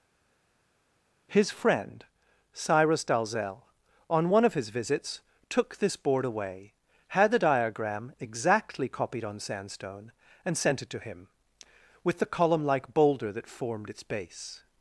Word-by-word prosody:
His 205 -1 +4
friend, - - 0 0.5
Cyrus 155 -1 +4
Dalzell, 110 -4 -2 0.5
on 165 +1 +3
one 220 +4 +7
of 235 - +5
his 135 -9 -3
visits, 125 +6 -3 0.3
took 245 -2 0
this 200 - 0
board 135 -3 0
away, 100 -3 -7 0.3
had 200 +4 +5
the 240 - +5
diagram 115 - +1
exactly 135 - +1
copied 115 0 -5
on 105 0 -9
sandstone, 100 +2 -9 0.3
and - - -1
sent - - +2
it - - -14
to - - -8
him, 90 +2 -14 0.8
with 175 - 0
the - - -1
column 170 -3 +3
like 135 -2 0
boulder 140 -9 +4
that 115 - -10
formed 110 -3 -7
its - - -13
base. - - -9
130 Hz, 140 wpm, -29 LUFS, 105-160 Hz, 0.8 s, one